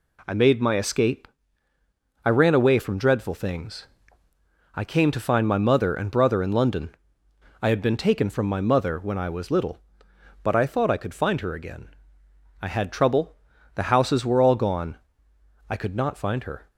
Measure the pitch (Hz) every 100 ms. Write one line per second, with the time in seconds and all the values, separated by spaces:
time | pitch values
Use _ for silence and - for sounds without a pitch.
0 | _ _ - 98 127 120 120 104 98 -
1 | 117 139 - _ _ _ _ _ _ _
2 | _ _ 117 113 165 147 127 127 - 92
3 | 131 131 101 90 - 87 104 - - _
4 | _ _ _ _ _ _ _ - 107 160
5 | 156 127 - 120 110 101 107 135 98 -
6 | 101 120 127 104 92 107 127 95 78 _
7 | _ _ _ _ _ _ 113 110 113 117
8 | 202 220 104 - 101 95 101 135 92 80
9 | 101 98 90 85 87 180 82 - _ _
10 | _ _ - - 107 110 139 247 220 98
11 | - - 175 165 95 80 - 82 - -
12 | - _ _ _ _ _ 98 110 98 -
13 | 135 135 165 _ _ _ _ - 101 127
14 | 131 135 120 127 131 120 107 90 85 82
15 | _ _ _ _ _ _ - 98 101 101
16 | 139 - 101 123 - - _